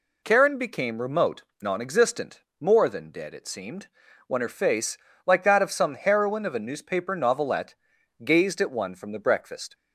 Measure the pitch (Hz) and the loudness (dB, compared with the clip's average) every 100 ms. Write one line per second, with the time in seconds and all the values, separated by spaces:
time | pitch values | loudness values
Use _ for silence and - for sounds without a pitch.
0 | _ _ - 226 285 269 247 - 123 113 | _ _ 2 4 4 2 -6 -4 -6 -4
1 | 127 156 117 - _ _ 101 95 131 180 | -4 0 0 -2 _ _ -4 -4 -2 2
2 | 226 - 92 - _ _ 156 220 151 95 | 2 0 -12 -14 _ _ 4 4 4 -2
3 | 80 82 76 78 - - 95 180 - _ | -12 -12 -12 -12 -14 -12 -12 -14 -16 _
4 | _ _ _ 127 117 - 185 110 113 - | _ _ _ -4 -4 -2 0 0 -2 -10
5 | _ _ - 185 202 202 196 - 170 131 | _ _ 2 4 4 4 2 0 -2 0
6 | 190 208 208 214 202 123 107 143 - 180 | 2 2 2 -2 -4 -6 -6 -10 -4 -4
7 | 180 190 123 131 143 90 92 _ _ _ | -4 -2 0 0 0 -2 -4 _ _ _
8 | _ _ 117 165 196 175 196 123 95 92 | _ _ 2 2 2 -2 -4 -2 -6 -8
9 | 104 107 127 110 - - - _ _ | -10 -4 0 0 -2 -14 -14 _ _